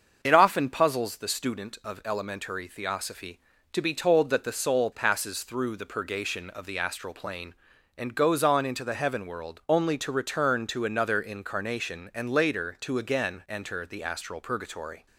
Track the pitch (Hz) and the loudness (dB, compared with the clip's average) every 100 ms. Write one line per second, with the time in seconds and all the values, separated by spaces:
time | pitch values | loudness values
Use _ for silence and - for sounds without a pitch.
0 | _ _ 139 160 190 175 135 - 160 131 | _ _ 8 10 10 6 -2 4 4 4
1 | 110 - 104 - 131 104 101 - 110 98 | -2 -4 -6 -2 -2 -4 -8 -10 -10 -8
2 | 110 104 101 98 - 95 90 - 95 95 | -4 -4 -4 -8 -6 -6 -8 -6 -4 -2
3 | - - 92 85 _ _ _ - 160 151 | -6 -10 -14 -14 _ _ _ -2 -2 2
4 | 180 165 147 131 - - 147 127 117 - | 6 6 6 2 0 -2 2 4 2 2
5 | 113 101 104 92 - 120 123 107 98 110 | 2 2 -2 -8 -6 -4 -4 -4 -6 -6
6 | 92 101 101 - 90 101 95 92 90 - | -4 -4 -2 -6 -8 -12 -6 -2 -2 -4
7 | 95 85 - 90 85 - _ _ _ - | -10 -10 -10 -8 -12 -18 _ _ _ -10
8 | 120 120 151 160 147 143 135 127 120 110 | -6 2 4 6 4 4 2 -4 -6 -2
9 | 143 123 92 85 82 82 - 165 165 147 | -2 -2 -6 -8 -8 -10 2 4 4 -2
10 | - 131 123 - 143 123 113 127 113 110 | -2 -2 -2 0 2 2 -2 -2 0 0
11 | 113 104 104 101 98 101 104 117 - 85 | 2 0 -2 -10 -6 -4 -4 -4 -6 -8
12 | 90 117 120 139 160 107 85 - - 127 | -10 -8 0 2 2 0 -6 -8 -4 -2
13 | 113 131 101 92 - 104 98 90 87 98 | 0 0 0 -4 -10 -8 -6 -8 -8 -8
14 | 82 82 - 85 - 120 92 87 78 80 | -6 -6 -8 -10 -4 -6 -4 -8 -8 -10
15 | _ | _